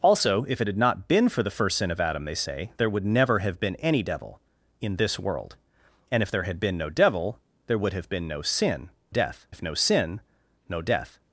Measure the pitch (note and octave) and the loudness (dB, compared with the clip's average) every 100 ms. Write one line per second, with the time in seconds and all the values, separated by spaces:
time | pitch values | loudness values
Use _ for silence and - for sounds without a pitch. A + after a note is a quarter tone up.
0 | F3+ G#3 A#2 G2 B2 B2+ G#2 G2 B2 G2 | 6 6 4 2 0 -2 0 2 2 2
1 | - F3+ A#3+ - F#2+ - G2+ - F#2 E2+ | 2 4 4 2 -2 0 0 0 -2 0
2 | E2 D2+ D2+ D#2 - C#2 F#2 - A2+ G#2 | -2 -2 -6 -6 -6 -6 -10 -2 0 0
3 | G2+ A#2 C3 G#2+ G2+ F2 G2+ F#2 D#3+ D3 | 2 2 4 2 0 -2 -4 -2 0 0
4 | F2+ D#2 G#1+ - _ _ _ _ A2 F#2 | 0 -6 -8 -16 _ _ _ _ -6 0
5 | G#2+ - G2 D2+ G1+ - _ _ _ _ | -2 0 -4 -4 -8 -18 _ _ _ _
6 | _ A#2+ G2+ G2+ F2+ F2 G#2 F2+ D2+ E2 | _ 0 2 0 -2 -2 -2 -2 -2 4
7 | F#3+ F#2+ F#2 - _ _ - A2+ G2+ F#2 | 4 4 -4 -8 _ _ -4 0 0 -2
8 | - F#2 E2 D2 - - G3 D2+ B1+ _ | -4 -4 -4 -4 -4 0 0 -2 -8 _
9 | _ A#2+ F2+ - _ - E2+ D2+ - G3 | _ -2 -2 -4 _ -8 -6 -2 2 2
10 | E2 G2+ _ _ _ _ - E2+ E2+ A#2 | 0 -6 _ _ _ _ -8 -6 0 -2
11 | - - _ | -2 -18 _